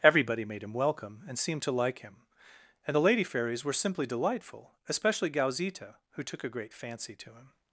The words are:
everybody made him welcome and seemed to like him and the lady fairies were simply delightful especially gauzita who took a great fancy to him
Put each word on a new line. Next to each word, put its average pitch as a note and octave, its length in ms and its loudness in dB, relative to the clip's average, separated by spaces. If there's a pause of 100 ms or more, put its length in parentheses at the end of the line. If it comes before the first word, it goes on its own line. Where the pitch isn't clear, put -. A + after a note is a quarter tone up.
everybody A#2+ 420 6
made G#2 180 -8
him G#2 100 -8
welcome A2+ 540 -2
and C3 100 -8
seemed D#3 240 -2
to D3 100 0
like B2+ 280 0
him G2+ 240 -18 (640)
and D3 100 2
the D3+ 60 6
lady G#3 240 4
fairies A#2+ 400 -2
were C#3+ 80 0
simply E3+ 340 -2
delightful B2+ 640 -4 (160)
especially G3 420 0
gauzita D#3 680 -2 (160)
who D3 120 -10
took - 220 -8
a B2+ 40 -4
great A2 240 -8
fancy A#2 440 -12
to - 140 -18
him B2 180 -20 (240)